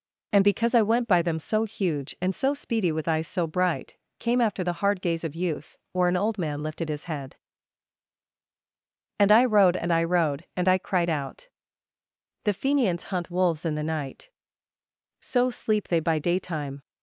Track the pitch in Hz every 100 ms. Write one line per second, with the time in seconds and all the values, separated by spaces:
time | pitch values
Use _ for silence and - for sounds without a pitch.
0 | _ _ _ 202 196 - 233 240 208 233
1 | 233 180 170 160 - 214 220 - 185 147
2 | 139 - 185 - 269 285 - 226 185 156
3 | 156 156 165 - 165 180 180 143 - _
4 | _ _ 233 247 226 - 175 165 202 190
5 | 175 165 160 156 180 156 - _ _ 185
6 | 180 180 214 208 160 147 151 - 156 147
7 | - 147 139 - _ _ _ _ _ _
8 | _ _ _ _ _ _ _ _ _ _
9 | _ - 202 214 247 208 185 - 170 165
10 | 170 175 156 143 - - 180 185 - 185
11 | 175 151 135 - - _ _ _ _ _
12 | _ _ _ _ - 202 269 285 220 170
13 | - 185 175 175 180 156 165 151 156 160
14 | 139 - - _ _ _ _ _ _ _
15 | _ _ - 247 254 - - 214 - 170
16 | 160 160 175 185 - 160 143 139 _ _